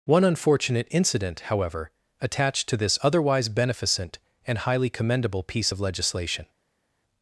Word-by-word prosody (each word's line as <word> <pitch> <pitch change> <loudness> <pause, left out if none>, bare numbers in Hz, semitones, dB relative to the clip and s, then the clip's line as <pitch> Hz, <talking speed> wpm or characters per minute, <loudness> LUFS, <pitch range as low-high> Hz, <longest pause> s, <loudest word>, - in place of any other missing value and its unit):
One 160 +6 +6
unfortunate 145 -9 +2
incident, 100 - 0
however, 85 -7 -4 0.3
attached 135 0 0
to 125 - 0
this 105 -3 +3
otherwise 140 -6 +3
beneficent 105 -7 0 0.3
and 120 -4 -2
highly 125 +3 0
commendable 115 -5 -2
piece 105 -4 -1
of 100 0 -7
legislation. 90 -2 -2
115 Hz, 125 wpm, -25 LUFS, 95-135 Hz, 0.3 s, One